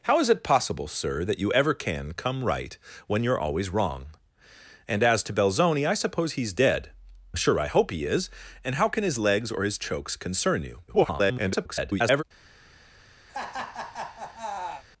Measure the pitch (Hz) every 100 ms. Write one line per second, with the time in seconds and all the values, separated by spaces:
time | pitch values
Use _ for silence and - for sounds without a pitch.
0 | - 311 240 214 - 135 - - 69 -
1 | 71 71 90 - 101 123 147 - - 73
2 | 71 - 123 131 117 67 64 - - -
3 | - 107 117 127 76 78 98 101 92 65
4 | 69 80 _ _ - - - - - 104
5 | 120 113 - 104 98 101 175 151 147 214
6 | 277 - 165 139 113 90 131 71 - -
7 | - - - - - 90 73 175 220 87
8 | 71 135 190 - - - 131 135 214 -
9 | 196 120 104 101 113 110 101 101 - 73
10 | 71 - - 92 190 127 67 58 - -
11 | 175 73 98 123 95 - - - - 98
12 | 117 139 160 - - - - - - -
13 | - - - 262 - 262 - 240 - 233
14 | - - 208 - 220 196 180 175 - _